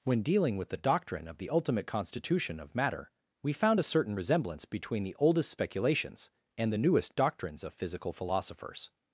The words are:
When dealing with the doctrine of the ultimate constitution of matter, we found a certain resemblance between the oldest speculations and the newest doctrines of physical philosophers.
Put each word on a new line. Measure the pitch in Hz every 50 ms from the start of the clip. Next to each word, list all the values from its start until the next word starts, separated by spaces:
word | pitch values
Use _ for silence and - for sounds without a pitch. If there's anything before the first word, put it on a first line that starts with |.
| _
When | 131 123 113 101
dealing | 131 185 208 180 131 101
with | 95 90 _
the | - 87
doctrine | - 131 147 175 - - - 78 80
of | 82 80
the | - 95 -
ultimate | 139 170 156 - 123 104 -
constitution | - - 107 101 - - - - - 175 185 - - 82 80
of | 76 73 -
matter, | 117 135 135 80 - - - _ _ _ _ _ _ -
we | 147 147
found | - - 220 220
a | 202 160
certain | - - - - 104
resemblance | 104 98 90 104 151 175 117 87 78 73 -
between | _ - 98 - - 117 107
the | 98 95 - -
oldest | 139 160 170 165 156 -
speculations | - - 98 82 - 95 107 135 156 - - 69 - - - - _ _ _ _ _
and | - 113 110
the | 107
newest | 104 120 175 175 107 - - _
doctrines | - 135 151 - - - 82 76 - -
of | 82 -
physical | - 98 87 87 85 - 92
philosophers. | 85 - 95 87 92 95 - - 90 - - - - - - - _ _ _ _